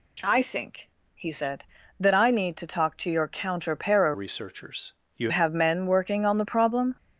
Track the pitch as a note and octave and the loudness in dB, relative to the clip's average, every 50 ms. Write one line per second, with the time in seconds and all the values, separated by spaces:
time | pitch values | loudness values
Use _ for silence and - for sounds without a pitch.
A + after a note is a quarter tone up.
0 | _ _ _ - - G3 A3 B3+ B3+ - - B2 A2+ - - - - _ _ _ | _ _ _ -6 0 2 2 2 0 -2 -6 -10 -10 -10 -18 -20 -20 _ _ _
1 | _ _ _ _ - E3 D3+ - D3 C#3 C#3 - - _ _ - - - _ _ | _ _ _ _ -8 -4 -4 -2 -4 -4 -6 -8 -14 _ _ -20 -20 -20 _ _
2 | F#3 G3 F#3+ F#3+ A3 B3 B3 A3 F#3+ F3+ D#3+ - F3 D#3+ - F3+ D#3+ D#3 - - | 2 4 4 6 4 4 4 2 0 -2 -4 -8 -8 -4 0 0 0 0 0 -4
3 | - F3+ E3 D#3+ D#3 D3+ - - - F#3+ F3+ F3 - E3 D#3 - - G3 G#3 G#3 | -4 -2 0 0 0 -2 -4 -8 -6 -4 -4 -4 -2 -4 -4 -4 0 2 4 4
4 | F3+ D#3 D3 G2+ G2 F#2 - - G#2 F#2+ - - - - - - - - _ _ | 4 2 0 -2 -4 -6 -6 -6 -8 -10 -12 -14 -16 -12 -10 -10 -10 -12 _ _
5 | _ _ _ _ A#2+ - D#3+ F#3 E3+ D#3+ D#3+ E3 D#3+ D#3+ E3 F3+ F#3+ F#3 F#3 F#3+ | _ _ _ _ -2 -2 2 2 0 0 2 0 2 2 2 0 0 2 2 2
6 | F#3 - G3+ G#3 G#3 G#3 G#3 G#3 G#3+ - - A3+ A3+ A3+ A#3 B3 B3 B3+ B3+ _ | 2 0 -2 0 2 2 2 0 -2 0 2 2 2 2 2 0 -2 -2 -4 _
7 | _ _ _ | _ _ _